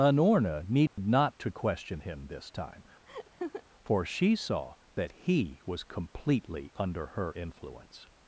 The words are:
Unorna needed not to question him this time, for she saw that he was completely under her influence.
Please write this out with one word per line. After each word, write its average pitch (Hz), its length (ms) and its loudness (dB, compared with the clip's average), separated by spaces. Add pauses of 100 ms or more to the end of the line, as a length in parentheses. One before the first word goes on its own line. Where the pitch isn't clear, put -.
Unorna 139 640 4
needed 117 400 2
not 131 320 4
to 98 120 -4
question 90 480 -2
him 71 280 -10
this - 220 -12
time, - 360 -10 (960)
for 92 220 2
she 214 320 2
saw 71 380 -6 (200)
that 85 160 -4
he 110 540 -2
was 90 180 -6
completely 85 920 -4
under 85 320 -2
her 87 280 -4
influence. - 680 -12 (240)